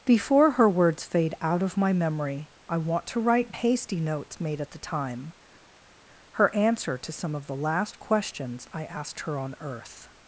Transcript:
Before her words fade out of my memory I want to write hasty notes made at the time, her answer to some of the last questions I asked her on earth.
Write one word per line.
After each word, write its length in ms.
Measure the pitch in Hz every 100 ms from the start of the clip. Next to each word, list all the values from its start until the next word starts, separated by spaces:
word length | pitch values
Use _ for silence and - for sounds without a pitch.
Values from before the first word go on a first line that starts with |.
Before 480 | - 226 - 277 302
her 160 | 262 220
words 360 | 180 170 156
fade 320 | - 170 160 -
out 200 | 160 175
of 160 | 185 196
my 160 | 196
memory 560 | 180 165 156 143 139 151 - -
I 100 | 165
want 280 | 160 165 -
to 120 | 233
write 340 | 226 240 240
hasty 500 | - 240 247 - 175
notes 400 | 160 151 - -
made 200 | 156 147
at 100 | 143
the 80 | 156
time, 560 | - 156 135 123 151 - - - - - - - - - -
her 220 | - 208 214
answer 420 | 214 233 - 127
to 140 | -
some 240 | - 160 151
of 120 | 139
the 80 | 135
last 440 | 151 165 208 -
questions 680 | - 214 208 - 127 123 -
I 140 | 160 156
asked 360 | 156 147 -
her 160 | - 143
on 180 | 135 131
earth. 480 | 151 120 - - - -